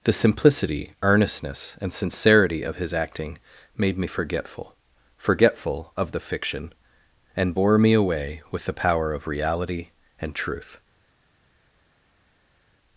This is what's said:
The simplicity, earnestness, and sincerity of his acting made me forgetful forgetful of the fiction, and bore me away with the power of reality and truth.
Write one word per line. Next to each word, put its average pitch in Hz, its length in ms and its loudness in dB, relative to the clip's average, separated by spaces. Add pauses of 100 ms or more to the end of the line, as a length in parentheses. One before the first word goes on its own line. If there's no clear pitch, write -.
The 110 100 2
simplicity, 107 880 2
earnestness, 98 800 0
and 95 100 -4
sincerity 95 720 4
of - 160 -8
his 85 160 -6
acting 78 440 -6 (380)
made 95 220 0
me 90 100 -2
forgetful - 680 -8 (440)
forgetful 82 800 0
of 82 160 -4
the 82 60 -6
fiction, - 520 -8 (640)
and 92 200 0
bore 101 260 4
me 110 140 6
away 80 480 0 (100)
with - 140 -8
the 90 80 -4
power 80 400 0
of 73 160 -8
reality 85 600 -4 (300)
and 80 140 -6
truth. - 440 -8 (2250)